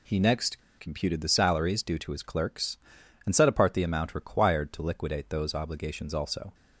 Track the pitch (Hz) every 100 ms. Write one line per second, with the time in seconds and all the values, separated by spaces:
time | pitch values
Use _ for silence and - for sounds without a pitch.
0 | - 202 190 247 - - _ _ - 76
1 | 95 82 80 - 92 80 85 104 - 82
2 | - 71 - 80 80 - - - - -
3 | - _ - 92 151 - 95 - 87 80
4 | 82 78 - - 104 80 73 - 80 -
5 | 80 76 - 78 76 73 78 78 78 -
6 | 73 78 73 - 98 _ _ _